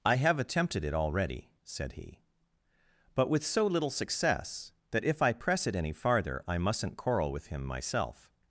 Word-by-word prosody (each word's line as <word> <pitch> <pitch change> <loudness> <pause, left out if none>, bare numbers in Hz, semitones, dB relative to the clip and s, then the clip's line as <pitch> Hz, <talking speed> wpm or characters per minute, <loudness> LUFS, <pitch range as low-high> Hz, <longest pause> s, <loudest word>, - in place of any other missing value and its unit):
'I 120 - +6
have 155 +4 +4
attempted 170 - 0
it 75 -1 -3
already,' 80 -3 -1
said - - -7
he; - - -15 0.9
'but 130 -1 +3
with 155 0 +2
so 215 +6 +3
little 170 -6 +1
success, 135 - -1 0.2
that - - 0
if 155 0 +1
I 120 - +6
press 180 +10 0
it 115 - 0
any 80 -4 -2
farther 80 - +1
I 90 0 -1
mustn't 100 +6 -1
quarrel 120 - +1
with 70 - -8
him 70 - -7
myself. 65 -1 -4
120 Hz, 175 wpm, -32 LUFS, -, 0.9 s, I